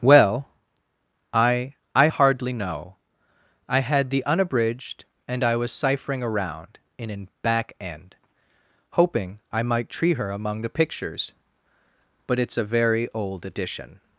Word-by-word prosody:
"Well, 135 -1 +8 0.8
I 125 +4 +2 0.2
I 140 +2 +8
hardly 135 -4 +3
know. 90 -4 -6 0.7
I 130 - +3
had 140 0 +1
the 135 -1 0
Unabridged, 130 -7 0 0.2
and 125 0 -2
I 115 0 +3
was 120 +1 -2
ciphering 135 -2 -1
around 95 -8 -4 0.2
in 115 -2 -8
an 100 -2 -8
back 115 0 0
end, 90 -1 -11 0.8
hoping 105 - +1
I 110 +1 0
might 120 0 -1
tree 170 +1 +2
her 120 -8 -3
among 105 +2 -4
the 115 - -3
pictures. 160 +3 -2 0.9
But 125 0 +1
it's 120 - -1
a 120 - +2
very 115 +1 +2
old 95 -5 -5
edition." - - -7
120 Hz, 135 wpm, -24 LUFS, 105-135 Hz, 0.9 s, Well